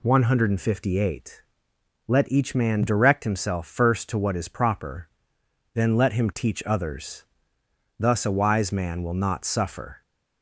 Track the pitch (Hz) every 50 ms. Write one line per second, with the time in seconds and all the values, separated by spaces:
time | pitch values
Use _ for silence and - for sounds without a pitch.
0 | - 117 131 131 123 113 131 120 113 104 101 90 - 113 101 - - 98 90 95
1 | 104 95 76 64 _ - - - _ _ _ _ _ _ _ _ _ _ _ _
2 | _ - 120 135 135 - 131 139 135 - - 131 117 113 110 104 104 104 107 104
3 | 117 135 143 - - 117 98 - - 104 90 85 80 - - - 123 117 113 -
4 | - - - 107 98 101 92 87 85 - - - 123 113 104 - - 71 65 85
5 | 85 _ _ _ _ _ _ _ _ _ _ _ _ _ _ 117 113 113 113 113
6 | - - 101 120 117 104 - - - 117 101 - - 101 110 98 87 78 71 71
7 | - - - - _ _ _ _ _ _ _ _ _ _ _ _ _ _ _ -
8 | 107 120 123 - - 107 98 95 101 104 107 110 107 95 104 95 92 87 82 87
9 | 87 85 87 92 98 98 90 - - - - 113 101 - - - - - - -
10 | _ _ _ _ _ _ _ _